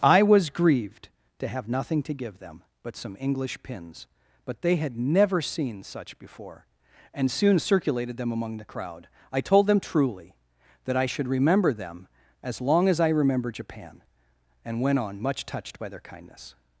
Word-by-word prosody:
I 190 Hz, +2 st, +8 dB
was 205 Hz, -5 st, +6 dB
grieved 140 Hz, -, +1 dB, 0.3 s
to -, -, -5 dB
have 130 Hz, -4 st, -7 dB
nothing 135 Hz, +5 st, -1 dB
to 150 Hz, -, -5 dB
give 120 Hz, -8 st, -10 dB
them -, -, -17 dB, 0.2 s
but -, -, -10 dB
some 95 Hz, -, -10 dB
English 135 Hz, -1 st, -3 dB
pins, 85 Hz, -10 st, -13 dB, 0.4 s
but -, -, -9 dB
they 175 Hz, +1 st, +3 dB
had 150 Hz, -7 st, -5 dB
never 180 Hz, +9 st, +3 dB
seen 130 Hz, -, -5 dB
such -, -, -12 dB
before, -, -, -17 dB, 0.5 s
and 135 Hz, -2 st, 0 dB
soon 200 Hz, +7 st, +4 dB
circulated 125 Hz, -11 st, 0 dB
them 120 Hz, -2 st, -3 dB
among 115 Hz, -1 st, -5 dB
the 110 Hz, -, -13 dB
crowd. 85 Hz, -4 st, -11 dB, 0.2 s
I 135 Hz, -, 0 dB
told 200 Hz, +6 st, +5 dB
them 205 Hz, -1 st, +5 dB
truly 120 Hz, -, -2 dB, 0.5 s
that 130 Hz, 0 st, -1 dB
I 130 Hz, -, +2 dB
should 130 Hz, +1 st, -3 dB
remember 150 Hz, +8 st, +3 dB
them 90 Hz, -5 st, -11 dB, 0.3 s
as 125 Hz, -, -7 dB
long 160 Hz, +9 st, +3 dB
as 175 Hz, -3 st, +2 dB
I 165 Hz, -1 st, +4 dB
remember 135 Hz, -6 st, +1 dB
Japan, -, -, -14 dB, 0.6 s
and 115 Hz, +1 st, -5 dB
went 140 Hz, +1 st, +2 dB
on, 100 Hz, -5 st, -6 dB
much 135 Hz, +2 st, -3 dB
touched -, -, -9 dB
by -, -, -8 dB
their -, -, -13 dB
kindness. -, -, -17 dB
135 Hz, 180 wpm, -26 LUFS, 115-160 Hz, 0.6 s, I